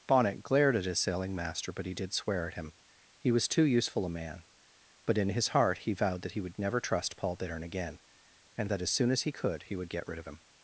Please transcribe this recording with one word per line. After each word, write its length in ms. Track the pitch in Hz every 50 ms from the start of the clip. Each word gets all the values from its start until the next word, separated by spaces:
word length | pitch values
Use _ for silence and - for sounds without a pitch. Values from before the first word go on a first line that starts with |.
| _
Bonnet 360 | - 143 127 120 101 98 95 -
glared 320 | - 131 143 147 139 127
at 100 | 101 90
his 140 | 92 - -
sailing 360 | - 104 90 92 92 95 98
master, 360 | 87 85 82 82 - - -
but 140 | 87 - 87
he 80 | 92 92
did 200 | - 95 92 -
swear 340 | - - - 101 90 85
at 80 | 82 -
him, 180 | 90 80 80 - - _ _ _ _ _ _ _
he 140 | _ - 123
was 160 | 117 120 -
too 160 | - - 160 156
useful 420 | 147 123 120 113 - - 117 95
a 40 | 87
man, 340 | 85 82 82 80 78 82 - _ _ _ _ - _ _ - _ _ _ _
but 120 | - 107
in 120 | 107 98 98
his 200 | 98 120 - -
heart 300 | - 143 120 95 90 -
he 140 | - 120 101
vowed 300 | - 110 95 92 90 -
that 80 | 87
he 100 | - 107
would 160 | 92 90 -
never 220 | - 104 98 110 123
trust 380 | - - - 87 - - -
Paul 180 | - - 92 90
Bittern 280 | - - 85 82 80 82
again, 360 | 85 87 92 87 80 76 - _ _ - - _ _ - _ _ _ _
and 120 | - 107
that 140 | 92 104 90
as 80 | 90 -
soon 220 | - - 123 120
as 120 | 131 127 -
he 80 | 151
could 320 | - - - 101 82 78 -
he 120 | - 101
would 140 | 90 90 85
get 180 | - 85 -
rid 100 | - 85
of 80 | 85 80
him. 160 | 80 76 76 _ _ _ _